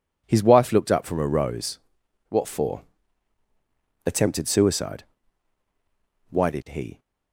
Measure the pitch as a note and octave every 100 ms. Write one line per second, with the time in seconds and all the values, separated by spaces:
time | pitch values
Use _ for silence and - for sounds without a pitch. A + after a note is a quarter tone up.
0 | _ _ _ A2+ G#2 B2 B2 G#2+ - F#2
1 | - E2 D2 D2+ C2 A#1 - - _ _
2 | _ _ _ G#2+ - - D2 - _ _
3 | _ _ _ _ _ _ _ _ _ _
4 | - - G#3 - D2+ - G2+ - G1+ G1+
5 | _ _ _ _ _ _ _ _ _ _
6 | _ _ _ F2+ F2 D2 - D2 A#1 -
7 | _ _ _